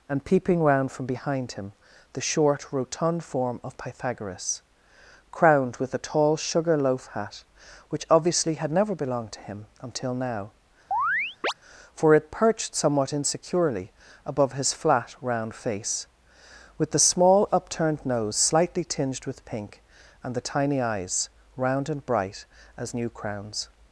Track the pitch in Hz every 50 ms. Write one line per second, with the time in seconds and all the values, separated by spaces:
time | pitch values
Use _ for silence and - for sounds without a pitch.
0 | _ - 143 139 - - 190 185 - - 180 170 160 147 139 135 135 131 - -
1 | 131 123 127 120 - 147 139 135 127 120 - - 98 101 - _ _ _ - -
2 | - _ - 131 - - - 160 151 143 143 139 - - - 135 123 - - -
3 | 165 165 170 170 156 - - 135 127 123 120 - - 117 - - - 131 - -
4 | - 127 120 - 110 98 90 - - - - - _ _ _ _ _ _ _ -
5 | - - - - _ _ - - 175 160 151 139 131 123 117 - 135 127 - 123
6 | - - - 156 151 151 156 151 - - - 170 160 170 160 147 135 131 131 127
7 | - - - 110 104 107 - - - _ _ - - - - - - _ - 147
8 | - - 160 165 160 175 160 - - 165 160 139 160 147 151 185 214 214 190 151
9 | 147 127 123 120 113 107 - - - - 101 104 107 - _ _ - 123 - -
10 | - 127 123 127 131 127 117 104 98 110 _ _ _ _ _ _ _ _ 784 932
11 | 1077 1077 - - 1077 1077 1077 _ - - - _ - - - - - - _ -
12 | - 156 151 151 151 - - - 220 226 220 - - - - - - 151 147 143
13 | 135 - 147 147 139 - - - - - - 180 170 151 117 95 92 - _ _
14 | - - - - _ - 139 147 143 127 123 139 131 - - - - 160 139 120
15 | 117 - - - 127 123 120 113 113 110 - - - 131 107 98 - - - -
16 | - _ _ _ _ _ _ - - - - - - - _ - 156 - - 156
17 | - - - 175 175 185 190 202 214 - - 180 - - - - 165 156 151 143
18 | - 135 123 117 110 104 110 - - - - 160 180 170 - 185 160 _ - -
19 | 143 131 127 - - 139 127 - _ - 123 110 104 98 - - _ _ - -
20 | - - _ _ - 131 120 123 - - - 147 139 139 143 135 123 113 107 98
21 | 90 95 - - - - _ _ _ _ _ 131 127 131 131 139 139 151 151 143
22 | - - 120 107 95 98 104 - - _ _ - - - - - 123 113 - 120
23 | 120 117 - - - 107 104 101 101 107 - - - - _ _ _ _